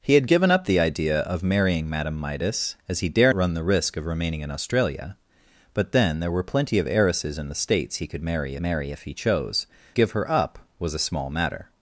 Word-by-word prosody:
He 140 - +5
had 140 -4 +6
given 175 +2 +6
up 185 +1 +4
the 90 - +3
idea 80 -1 +1
of 90 -1 -3
marrying 95 -4 +2
Madame 75 0 -3
Midas, 75 -2 -2
as 90 -1 -2
he 90 - -1
dare 125 +10 +6
run 90 -2 +1
the 80 -1 -4
risk 90 -3 +2
of 80 0 -6
remaining 80 -2 -3
in 75 - -7
Australia, 70 - -2 0.6
but - - -2
then 80 +1 +3
there 85 0 -2
were 90 +1 0
plenty 140 +1 0
of - - +1
heiresses 90 -8 +1
in 75 -2 -7
the 75 - -9
States - - 0
he - - -6
could - - -9
marry 80 -5 -3
marry 80 -5 -3
if 75 - -12
he - - -10
chose, - - 0 0.3
give - - +3
her - - -3
up - - +1 0.2
was 85 -3 -4
a 80 - -5
small 70 -4 -2
matter. 80 +1 -3
85 Hz, 225 wpm, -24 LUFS, 75-95 Hz, 0.6 s, had